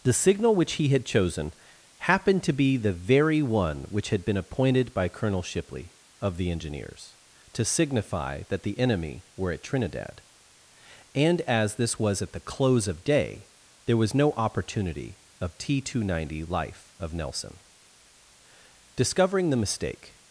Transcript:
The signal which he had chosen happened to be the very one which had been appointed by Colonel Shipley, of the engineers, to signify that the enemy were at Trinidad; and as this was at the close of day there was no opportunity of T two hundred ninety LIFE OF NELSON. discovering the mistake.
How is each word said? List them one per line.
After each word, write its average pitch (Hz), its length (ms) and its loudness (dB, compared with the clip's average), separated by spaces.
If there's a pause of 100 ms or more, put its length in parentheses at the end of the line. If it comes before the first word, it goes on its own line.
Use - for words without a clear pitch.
The 120 100 4
signal 208 420 4
which 165 180 2
he 151 160 0
had 131 160 2
chosen 85 480 0 (460)
happened 190 440 2
to 160 100 0
be 135 220 4
the 107 180 0
very 139 500 4
one 90 400 0
which 101 260 -4
had 95 160 -2
been 101 120 0
appointed 127 560 0
by 92 140 0
Colonel 95 360 -2
Shipley, 78 520 -10 (240)
of 95 180 -2
the 90 140 0
engineers, 73 680 -8 (360)
to 117 120 -2
signify 95 840 -2
that 95 140 -4
the 101 160 -6
enemy 87 440 0 (120)
were 92 160 -2
at 76 120 -8
Trinidad; 80 600 -6 (920)
and 165 280 2
as 110 340 0
this - 240 -2
was 104 220 0
at 95 120 -8
the - 60 -10
close 127 480 2
of 87 160 -6
day 92 460 -2 (360)
there 117 120 4
was 110 160 2
no 147 200 4
opportunity 95 840 -4 (200)
of - 180 -6
T 139 240 -2
two - 180 -6
hundred 104 80 -2
ninety 80 360 -4
LIFE 82 540 -6
OF 82 160 -8
NELSON. - 460 -8 (1400)
discovering 185 560 2
the 131 60 4
mistake. - 600 -4 (120)